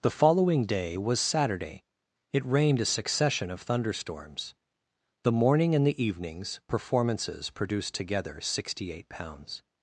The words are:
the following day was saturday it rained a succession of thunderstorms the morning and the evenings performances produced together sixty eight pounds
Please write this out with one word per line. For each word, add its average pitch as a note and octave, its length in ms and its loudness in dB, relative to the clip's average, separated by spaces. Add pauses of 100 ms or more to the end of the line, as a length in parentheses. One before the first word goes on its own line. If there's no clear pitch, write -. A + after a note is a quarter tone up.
the B2 60 4
following E3 560 4
day F#2 320 -2
was A2 240 0
saturday G2 640 -2 (480)
it C3+ 140 0
rained C#3 340 4
a A2 60 2
succession - 680 0
of F#2 80 -8
thunderstorms F2+ 960 -6 (680)
the A#2+ 100 4
morning D3 420 6
and C#3+ 100 6
the C#3+ 160 2
evenings F2 680 -4
performances - 800 -2
produced G2+ 440 -4
together F2 440 -4
sixty - 540 -6
eight D#2+ 160 -14
pounds D#2 520 -12 (220)